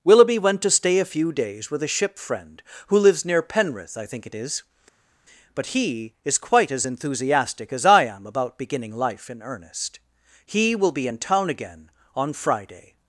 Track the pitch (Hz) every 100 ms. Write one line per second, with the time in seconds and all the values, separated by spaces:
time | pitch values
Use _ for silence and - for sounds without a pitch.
0 | 165 226 240 233 196 196 202 - 180 185
1 | 180 156 165 143 107 104 107 147 147 -
2 | - - - 110 80 78 - - - 202
3 | 202 160 175 170 160 220 190 107 85 117
4 | 104 123 104 107 127 - _ _ _ _
5 | _ _ _ - _ - 131 262 220 113
6 | 110 _ 143 - - 240 185 135 127 123
7 | 147 127 131 143 120 - 110 131 160 196
8 | 123 98 101 123 127 - 127 139 113 113
9 | 127 101 - 117 113 113 82 - - -
10 | _ _ _ _ _ 208 220 226 190 143
11 | 123 113 - 190 190 127 101 82 80 _
12 | _ - 143 143 156 113 98 90 _ _